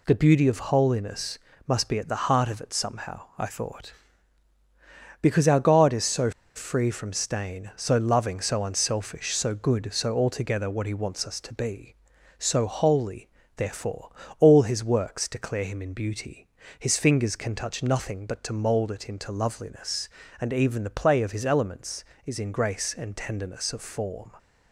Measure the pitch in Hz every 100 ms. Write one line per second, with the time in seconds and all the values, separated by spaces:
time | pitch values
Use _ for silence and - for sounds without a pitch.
0 | - 131 151 151 139 120 - 139 135 117
1 | 101 - - - _ _ - 120 - 107
2 | - 110 - 131 117 107 - - 101 110
3 | - - - - 107 - - - - -
4 | _ _ _ _ _ _ _ _ - -
5 | - - 151 - 151 139 143 160 151 120
6 | - - 120 - _ - - 131 120 -
7 | 104 98 - 110 98 92 98 - - 120
8 | 113 120 113 92 - 110 98 95 - 107
9 | - - - - 117 104 139 117 101 -
10 | 120 117 123 - 117 107 98 104 104 101
11 | 104 90 - - - 113 117 101 - _
12 | _ _ _ _ - 127 110 - 156 147
13 | 110 - - _ _ - 104 - - -
14 | - - - - 156 151 110 113 113 117
15 | 95 - - - - 107 95 101 95 95
16 | 107 104 - - _ _ - - 123 -
17 | 151 139 113 - 131 107 113 - 127 131
18 | - 95 104 - - 110 110 113 107 101
19 | - 101 - 101 117 - 98 - - -
20 | - - - - 120 131 131 117 101 -
21 | 160 139 104 104 131 143 101 87 - -
22 | - _ - 113 101 101 110 95 - -
23 | 107 101 - 107 95 - - 117 - -
24 | 101 92 - - _ _ _